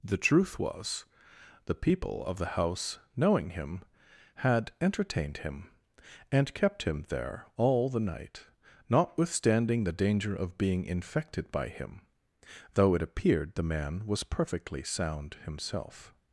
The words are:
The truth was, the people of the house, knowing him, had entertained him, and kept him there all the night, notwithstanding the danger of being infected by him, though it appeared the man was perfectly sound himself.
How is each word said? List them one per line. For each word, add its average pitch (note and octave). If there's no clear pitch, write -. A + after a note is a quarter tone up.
The G2+
truth F3+
was, -
the F2
people -
of F2+
the -
house, F2
knowing C3+
him, E2+
had A#2
entertained A#2+
him, -
and C3+
kept -
him D2+
there -
all B2+
the B2
night, -
notwithstanding A#2
the F2
danger G2+
of F2+
being F#2
infected -
by C2+
him, -
though G2
it E2
appeared E2+
the E2+
man D#2+
was G#2
perfectly -
sound D#2
himself. -